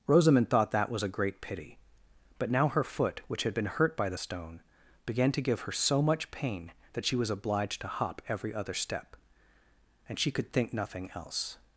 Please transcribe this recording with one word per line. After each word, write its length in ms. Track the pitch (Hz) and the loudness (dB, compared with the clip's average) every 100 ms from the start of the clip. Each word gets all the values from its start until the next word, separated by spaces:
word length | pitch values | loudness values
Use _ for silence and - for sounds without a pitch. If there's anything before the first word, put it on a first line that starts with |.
| - | 6
Rosamond 420 | 156 160 135 113 | 8 8 6 6
thought 220 | 120 110 | 4 4
that 180 | 107 - | 0 0
was 140 | 113 | -2
a 40 | 101 | -4
great 340 | 95 98 - | 0 -2 -2
pity. 360 | - 87 71 - - - - - - - | -10 -10 -10 -18 -20 -20 -20 -20 -20 -6
But 100 | 113 | 0
now 200 | 127 147 | 2 2
her 140 | 160 | 2
foot, 380 | 127 - 101 - - | -2 0 -2 -2 -8
which 160 | - | -4
had 100 | 117 | -2
been 120 | 107 104 | -2 -4
hurt 280 | - 156 | 2 0
by 140 | - 101 | 2 -4
the 80 | |
stone, 460 | 87 - 90 82 82 - _ - - | -4 -6 -8 -8 -14 -18 _ -20 -10
began 260 | - 117 131 | -4 2 2
to 80 | 143 | 2
give 200 | 127 110 | 0 -2
her 100 | - | -2
so 300 | - - 143 | -2 2 4
much 300 | 151 156 - | 4 0 -2
pain 400 | - 135 95 85 - - | -6 -4 -4 -10 -18 -8
that 120 | - | -4
she 100 | - | 0
was 140 | 123 110 | 0 0
obliged 520 | 101 107 104 104 - | -2 0 0 0 -4
to 60 | 95 | -6
hop 340 | - 104 - - | -2 -4 -4 -6
every 260 | 104 110 | -4 -4
other 200 | 110 98 | -4 -6
step, 420 | 90 - 95 - - _ _ _ _ _ _ _ _ - | -6 -4 -6 -8 -20 _ _ _ _ _ _ _ _ -10
and 120 | 107 | -2
she 120 | 147 | -2
could 200 | 139 117 | -2 0
think 220 | 135 113 | 0 0
nothing 380 | 110 95 92 92 - | -2 -4 -6 -8 -10
else. 420 | 80 - - - _ | -8 -8 -8 -12 _